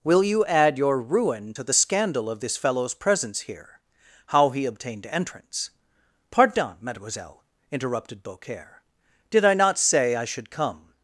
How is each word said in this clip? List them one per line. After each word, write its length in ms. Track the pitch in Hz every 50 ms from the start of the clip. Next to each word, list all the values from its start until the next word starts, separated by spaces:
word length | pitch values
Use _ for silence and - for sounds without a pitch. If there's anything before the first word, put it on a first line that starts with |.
| _
"Will 200 | 151 170 185 196
you 200 | 202 208 220 208
add 320 | - 175 156 151 151 143 131
your 200 | 139 139 135 131
ruin 540 | 117 117 165 233 240 165 120 107 104 107
to 120 | 110 - 123
the 100 | 110
scandal 560 | 110 - - - 190 196 220 202 143 127 110 110
of 120 | 113 107
this 160 | 123 117 -
fellow's 360 | - - 135 127 127 123 123
presence 480 | - _ - 196 202 185 - 110 101 -
here? 400 | - - 101 82 - - - _ _ _ _ _ _ _ _ _ _
How 240 | - - 147 147 135
he 140 | 127 139 135
obtained 420 | 123 107 _ - 127 113 104 101
entrance" 640 | 107 - 170 180 - - - _ _ - - - - _ _ _ _ _ _ _ _ _ _ _ _
"Pardon, 460 | - 233 262 220 - 226 156 104 87 85
mademoiselle," 640 | 110 123 117 104 98 110 - 110 90 76 69 _ _ _ _ _ _ _
interrupted 520 | 147 131 131 127 120 117 - - 117 101
Beaucaire. 600 | _ - 92 - - - 117 87 73 - - - _ _ _ _ _ _ _ _ _ _
"Did 140 | - 220 202
I 100 | 202 196
not 240 | 190 196 196 185 -
say 380 | - - - 147 127 123 120
I 80 | 117 120
should 260 | 113 - 131 113 -
come? 420 | - 156 151 120 87 78 80 _ _ _